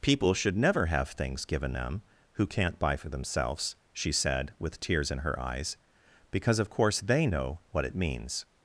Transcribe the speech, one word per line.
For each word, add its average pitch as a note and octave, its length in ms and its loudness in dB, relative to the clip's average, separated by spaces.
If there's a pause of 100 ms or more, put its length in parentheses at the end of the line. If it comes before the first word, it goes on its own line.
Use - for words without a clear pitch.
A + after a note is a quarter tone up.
"People A#2+ 320 4
should F#2+ 240 0
never C3+ 300 2
have C#2+ 220 0
things C2 360 -6
given C2+ 300 -2
them, B1+ 300 -4 (300)
who G#2 140 0
can't F2 320 0
buy C#2+ 180 2
for D2+ 140 -10
themselves," C2 640 -4 (160)
she - 200 -4
said, C#2 460 0
with - 220 -6
tears D#2 320 0
in C2+ 80 -2
her D2 200 -2
eyes, B1+ 360 -6 (560)
"because A2 280 2
of G#2 100 0
course G#2+ 320 2
they B2+ 260 2
know D#2 340 0 (120)
what C#2+ 120 2
it C2 100 -4
means." C2 520 -2 (180)